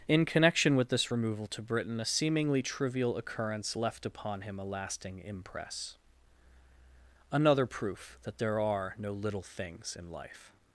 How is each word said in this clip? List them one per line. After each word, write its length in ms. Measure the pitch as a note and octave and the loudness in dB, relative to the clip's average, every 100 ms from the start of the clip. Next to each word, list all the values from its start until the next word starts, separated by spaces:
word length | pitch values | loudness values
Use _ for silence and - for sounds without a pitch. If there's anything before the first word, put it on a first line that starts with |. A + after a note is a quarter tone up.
| - | 4
In 180 | D#3 | 4
connection 500 | D#3+ D#3+ E3 - D#3+ | 6 6 6 6 6
with 140 | C3+ B2 | 6 4
this 240 | B2 - | 2 2
removal 360 | A#2+ A2+ G#2+ G#2 | 0 0 -2 -6
to 140 | - | -8
Britain 380 | G#2+ A#2 F#2 A2+ | -2 -2 -2 -4
a 40 | |
seemingly 580 | A2 - D#3 D#3 D3+ C3+ | -2 0 2 2 4 2
trivial 540 | B2+ - C3+ B2+ B2 G2 | 0 -2 -2 2 0 0
occurrence 600 | - - A2 G#2+ - A2+ | -4 -4 -2 -2 -4 -2
left 300 | A2+ - A2+ | -2 -2 -8
upon 360 | - G#2+ G2+ | -6 -6 -6
him 160 | G#2 G2 | -6 -8
a 60 | |
lasting 560 | G2 G2 F#2+ - - F#2 | -6 -6 -6 -8 -10 -10
impress 720 | F2 G2 - D#2+ E2 - - - _ _ _ - - - - - - - - - - | -10 -10 -8 -10 -10 -10 -12 -14 _ _ _ -20 -20 -20 -20 -20 -20 -20 -20 -20 -2
another 360 | C#3+ D3+ C3+ B2 | 4 6 6 4
proof 520 | - G#2+ F2 - - | 0 -4 -4 -12 -12
that 140 | A2+ - | -12 -2
there 200 | A2+ G#2+ | 0 2
are 340 | G#2+ G2+ F#2+ A2 | 2 2 -2 -6
no 140 | G#2 | -6
little 300 | G2+ G#2 G2+ | -2 -2 -4
things 560 | - - F2+ E2+ - - | -8 -10 -8 -8 -10 -10
in 120 | E2+ | -10
life. 460 | D#2+ - - - _ _ | -10 -12 -16 -20 _ _